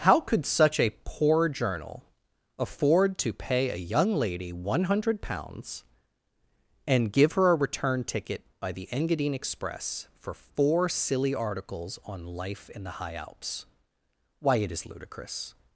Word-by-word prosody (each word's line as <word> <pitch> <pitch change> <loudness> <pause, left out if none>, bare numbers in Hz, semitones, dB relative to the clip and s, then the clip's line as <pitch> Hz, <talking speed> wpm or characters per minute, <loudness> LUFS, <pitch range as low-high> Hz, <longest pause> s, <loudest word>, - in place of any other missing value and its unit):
How - - +8
could 225 - 0
such 155 -1 +5
a 110 - +3
poor 155 +2 +4
journal 110 - -4 0.5
afford 185 +6 +3
to - - 0
pay 130 0 0
a - - -4
young 90 - +2
lady 90 - -2
one 100 - -1
hundred 210 +3 +1
pounds - - -8 1.0
and 120 -7 +3
give 145 +5 +6
her 185 -2 +6
a - - +7
return 135 -3 0
ticket - - -5 0.2
by 95 - -4
the 95 0 -10
Engadine 145 +1 0
express 130 - -5
for - - -8
four 160 +5 +1
silly 135 -3 +1
articles 95 -6 -5
on 95 -5 -10
life 90 +3 -8
in 100 - -11
the 95 - -9
High 85 -2 -7
Alps? 85 - -7 0.7
Why, 135 -3 +4
it 105 -4 -1
is 85 -1 -5
ludicrous!" - - -9
130 Hz, 150 wpm, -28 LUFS, 95-155 Hz, 1.0 s, How